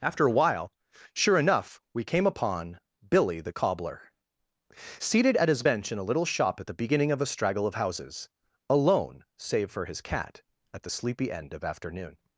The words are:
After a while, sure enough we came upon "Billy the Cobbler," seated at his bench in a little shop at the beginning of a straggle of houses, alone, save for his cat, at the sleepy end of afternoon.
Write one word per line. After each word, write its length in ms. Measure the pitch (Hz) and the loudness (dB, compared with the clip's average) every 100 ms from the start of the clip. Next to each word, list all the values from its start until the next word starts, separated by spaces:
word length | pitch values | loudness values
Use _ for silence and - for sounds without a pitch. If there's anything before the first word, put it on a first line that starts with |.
After 220 | 143 - | -4 2
a 60 | 143 | 4
while, 400 | 117 160 95 90 _ _ - - | 6 2 0 -6 _ _ -20 -14
sure 240 | - - 185 | 0 4 6
enough 420 | 156 143 - - _ | 4 2 -2 -20 _
we 100 | 120 | -8
came 220 | 113 170 | 0 2
upon 540 | 196 - 110 90 85 87 _ _ 98 | 2 2 -2 -2 -6 -14 _ _ 2
"Billy 320 | 185 107 82 | 4 4 0
the 140 | 80 | -6
Cobbler," 580 | - 104 87 82 - - _ _ _ _ _ _ - - - | -2 0 0 -6 -8 -18 _ _ _ _ _ _ -20 -18 -10
seated 340 | - 220 254 | 0 4 4
at 140 | 240 165 | 4 4
his 140 | 135 | 4
bench 300 | 131 113 101 | 2 0 -4
in 80 | 107 | -6
a 60 | |
little 220 | 95 143 175 | -2 0 0
shop 340 | - 110 - | 0 0 -2
at 60 | - | -10
the 80 | |
beginning 380 | 82 113 147 147 | -6 -2 0 2
of 100 | 135 | 0
a 40 | 135 | -2
straggle 400 | - 101 98 104 | 0 0 0 -2
of 100 | 107 | -2
houses, 520 | 101 87 67 - - _ _ _ _ | -4 -4 -12 -14 -18 _ _ _ _
alone, 560 | 143 143 185 69 67 _ _ | 2 4 2 -2 -10 _ _
save 340 | - 117 98 | -4 -2 -2
for 140 | - 90 | -6 -8
his 160 | 80 | -8
cat, 400 | - 139 - - _ _ _ | -6 -6 -6 -14 _ _ _
at 80 | - | -14
the 80 | - | -10
sleepy 420 | - 120 120 131 | -6 -6 -4 -6
end 240 | 85 73 | -6 -10
of 100 | 78 | -8
afternoon. 540 | 82 82 85 87 82 - _ | -8 -8 -10 -10 -12 -16 _